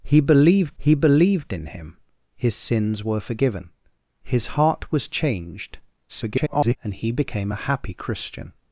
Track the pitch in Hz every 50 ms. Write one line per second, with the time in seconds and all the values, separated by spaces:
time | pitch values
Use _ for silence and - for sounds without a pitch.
0 | - - 147 151 143 143 151 139 147 165 196 196 180 147 - - - 147 151 143
1 | 156 147 139 151 170 202 202 165 - - 98 85 80 78 - - 78 73 - _
2 | _ _ _ _ _ _ _ - - 120 - - - - 120 110 107 107 110 104
3 | 104 110 107 107 - - 117 117 135 131 101 90 - - _ _ _ _ _ _
4 | _ _ _ _ _ - 123 120 - - - 143 151 160 - - - - - 143
5 | - - - - - 147 113 90 85 87 80 - - - - - _ _ _ _
6 | _ - - - - 107 - 131 - - - - - 113 120 _ - 107 98 -
7 | - 113 120 135 - - - 104 98 101 104 104 - - 143 - - 110 90 -
8 | - - 107 - - - - - - 87 _ _ _ _